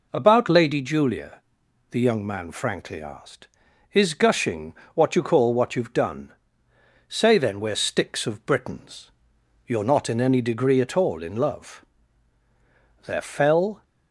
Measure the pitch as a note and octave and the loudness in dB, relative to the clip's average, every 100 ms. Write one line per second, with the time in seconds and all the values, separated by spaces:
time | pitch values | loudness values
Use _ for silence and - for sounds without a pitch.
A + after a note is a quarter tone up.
0 | _ D#3 E3 A#3 A3+ E3+ D#3+ D3 C3 D#3 | _ 2 6 6 6 4 4 0 -2 0
1 | C#3 F2+ D2 - _ _ _ _ _ A#2+ | 0 -2 -10 -20 _ _ _ _ _ 0
2 | B2 A2 G2+ G2 E2+ - A#2+ F2+ - E2+ | 0 0 -4 -8 -10 -6 -6 -6 -10 -12
3 | D2+ C#2 - - - _ _ _ _ G#3 | -12 -14 -20 -20 -20 _ _ _ _ 0
4 | G3 D3+ A3+ - - E2 D#2+ - - - | 0 2 2 2 -2 -6 -12 -16 -8 0
5 | D3+ F3+ - D#3+ A#2+ A#2+ A#2 C3 A#2 - | 2 2 2 2 4 2 -2 -4 -4 -4
6 | A2 C#2 C#2 _ _ _ _ _ _ _ | -4 -6 -16 _ _ _ _ _ _ _
7 | _ - A3 G#3+ B2+ G2 G#2+ G2 - - | _ 0 4 4 2 -2 -6 -4 -2 -2
8 | - - B2+ G#2+ - C3+ - - - - | -4 -6 -6 -8 -2 -2 -2 -14 -16 -20
9 | - _ _ _ _ _ - A2+ G#2 C#3+ | -20 _ _ _ _ _ -6 -4 0 0
10 | - A#2 B2+ B2+ A#2+ A2+ C3 C3 B2 F#3 | 0 -2 2 2 0 -2 2 2 2 0
11 | F3 E2 E2 G#2+ C#3+ F#2 - - _ _ | -2 -4 -8 -4 -4 -4 -16 -20 _ _
12 | _ _ _ _ _ _ _ _ _ _ | _ _ _ _ _ _ _ _ _ _
13 | - - - - D3 D#3+ G3 G3+ _ _ | -8 -8 -8 0 4 4 0 -6 _ _
14 | _ | _